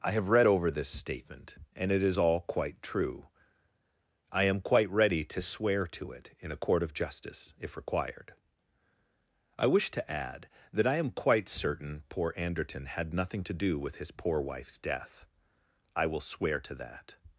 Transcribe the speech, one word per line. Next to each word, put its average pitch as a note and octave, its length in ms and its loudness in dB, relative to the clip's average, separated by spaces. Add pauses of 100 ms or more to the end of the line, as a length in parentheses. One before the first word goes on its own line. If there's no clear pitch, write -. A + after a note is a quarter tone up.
I - 100 0
have G2+ 160 2
read A#2 180 8
over F2 260 6
this D2 160 -2
statement, - 680 -8 (180)
and F#2+ 160 0
it G2 100 4
is F#2+ 160 2
all E2+ 220 4
quite - 420 -4
true. - 460 -4 (1040)
I F#2+ 120 2
am G2 180 4
quite A2 280 4
ready F#2+ 360 4
to - 160 -4
swear G2 460 0
to - 240 -10
it B1+ 280 -16
in D#2+ 120 -8
a D#2 40 -6
court F2 260 2
of E2 120 -2
justice, - 680 -8
if - 160 -10
required. - 580 -6 (1200)
I A2+ 80 4
wish E3+ 260 4
to - 200 -6
add, C2 360 -6 (240)
that G#2+ 160 2
I C3+ 80 2
am D#3+ 140 0
quite A2+ 400 2
certain D2 580 -4
poor E2 300 -2
Anderton D#2+ 480 -4
had D#2+ 260 -6
nothing F#2 320 -2
to G2 100 -6
do E2+ 240 0
with C#2+ 180 -6
his - 140 -8
poor D#2+ 300 -2
wife's C2+ 380 -6
death. - 480 -8 (680)
I E2 120 2
will D#2+ 160 -2
swear D2+ 400 -2
to - 140 -12
that. - 420 -14 (220)